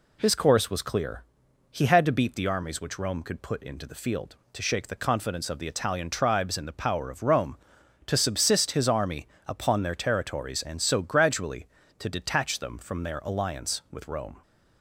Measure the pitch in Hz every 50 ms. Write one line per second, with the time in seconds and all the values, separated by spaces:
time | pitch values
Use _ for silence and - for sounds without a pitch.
0 | _ _ _ - - 214 - - - 156 123 110 - - 101 - - - - 101
1 | 80 62 53 - - _ _ _ _ _ _ _ _ _ - - 151 117 175 175
2 | 160 147 123 120 123 110 - - 92 95 95 95 87 80 78 - 85 80 - -
3 | 95 95 92 85 80 - 92 - - - 113 - - 69 69 76 - 65 - -
4 | - 120 107 78 - - - _ _ _ - - 104 - 120 101 - - - -
5 | - - 120 110 - 107 87 85 80 - 82 73 82 80 - - - 104 92 90
6 | 85 85 - - 135 120 110 101 95 90 92 90 73 80 78 - - 127 98 85
7 | 69 65 65 - - 131 160 135 90 69 65 - _ _ - - _ _ _ _
8 | - - - 120 - 127 104 - - - 214 185 - - - 151 123 127 113 110
9 | 104 90 82 71 - _ _ _ _ - 104 - - 131 113 101 95 87 87 -
10 | - 131 117 98 87 - - 73 64 65 65 - - 76 82 87 - - 139 101
11 | 87 82 - 147 160 156 127 - 92 78 65 62 - _ _ _ _ _ _ _
12 | - 110 101 87 - - - 151 131 - - - - 62 58 - - - 95 85
13 | 85 82 78 73 - - 98 98 98 95 76 65 71 - - - _ _ - -
14 | - - 78 76 60 50 50 - _ _ _ _ _ _ _ _